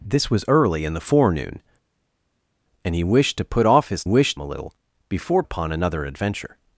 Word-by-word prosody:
This 135 +6 -1
was 105 -5 +1
early 125 - +3
in 80 +1 -5
the 80 - -9
forenoon, 110 - +1 1.2
and 90 - -3
he 85 0 -2
wished 125 +9 +3
to - - -4
put 115 -1 0
off 145 +5 +5
his 95 -3 -5
wished 125 +9 +2
a 70 - -10
little, 70 - -11 0.3
before 175 - -1
upon 85 - -7
another 80 -2 -3
adventure. 100 +9 -7
100 Hz, 175 wpm, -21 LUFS, 80-130 Hz, 1.2 s, off